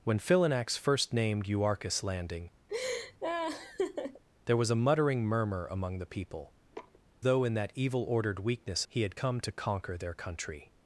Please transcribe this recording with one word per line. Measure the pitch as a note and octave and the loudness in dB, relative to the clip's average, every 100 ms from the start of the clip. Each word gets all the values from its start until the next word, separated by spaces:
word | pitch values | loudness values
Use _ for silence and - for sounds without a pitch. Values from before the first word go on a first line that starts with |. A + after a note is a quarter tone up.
When | - A2 | 2 0
Philanax | - F3+ E3+ B2+ A#2 - | 4 6 6 2 -2 0
first | - C#3 - | 2 2 2
named | A#2 A2 G#2 G2 | 2 2 2 2
Euarchus | G2+ G#2 G2+ F#2+ - | 2 4 2 -2 -2
landing, | G2+ F#2 F2 E2+ F2 _ _ A4+ B4+ A#4+ - - E4 E4+ D#4+ D4 - - F#4 - C#4 - _ _ | -2 -4 -4 -6 -10 _ _ -4 -4 -4 -8 -8 -4 -2 -4 -6 -12 -4 -4 -2 -8 -12 _ _
there | - | 0
was | A#2+ A2+ | 2 4
a | A#2 | 4
muttering | B2 D#3 D3 B2+ | 4 4 2 2
murmur | A2 A2+ G#2+ F#2 F2 | 2 2 0 -2 -4
among | F#2+ F#2 F#2 | -4 -4 -4
the | F2 | -6
people, | G#2 F2+ D#2+ C#2+ - _ - - _ _ _ | -6 -6 -8 -12 -20 _ -18 -18 _ _ _
though | B2+ C3 | 2 4
in | B2 | 2
that | A2 G2+ | 0 -2
evil | - C3 B2+ | -2 0 0
ordered | A#2 A#2 G#2+ G2+ | 2 2 2 0
weakness | G#2 B2 - F2+ - | -2 -2 -4 -6 -2
he | B2+ | -2
had | G#2 | -2
come | - C3+ B2 | 0 -2 -2
to | - | -4
conquer | - - G2 - F2+ | -4 -2 -2 -4 -6
their | F2+ | -6
country. | E2 F#2+ E2+ - D2+ - _ | -8 -8 -8 -8 -10 -16 _